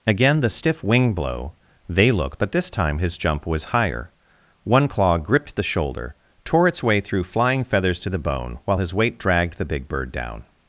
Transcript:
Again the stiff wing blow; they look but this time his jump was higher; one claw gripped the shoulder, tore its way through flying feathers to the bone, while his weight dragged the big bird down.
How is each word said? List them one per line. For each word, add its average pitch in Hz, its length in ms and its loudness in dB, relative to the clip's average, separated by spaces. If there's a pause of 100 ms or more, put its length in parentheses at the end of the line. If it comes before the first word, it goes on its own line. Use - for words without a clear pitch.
Again 127 320 4
the 123 100 2
stiff - 340 -2
wing 120 300 2
blow; 65 400 -4 (340)
they 95 240 4
look 73 260 -2
but 104 140 -2
this 175 180 -2
time 76 280 0
his 85 200 -2
jump 76 280 -2
was 80 200 -2
higher; 80 460 -2 (520)
one 131 240 2
claw 92 300 2
gripped 82 380 -2
the 104 80 -2
shoulder, 65 520 -4 (280)
tore 170 240 2
its 170 140 -2
way 107 200 2
through 95 220 -2
flying 127 400 0
feathers 92 380 0
to - 80 -6
the 92 100 -4
bone, 64 460 -4
while 98 140 0
his 90 160 -2
weight 113 240 0
dragged 87 400 0
the 90 80 -4
big 71 220 -6
bird 65 240 -6
down. 58 320 -10 (240)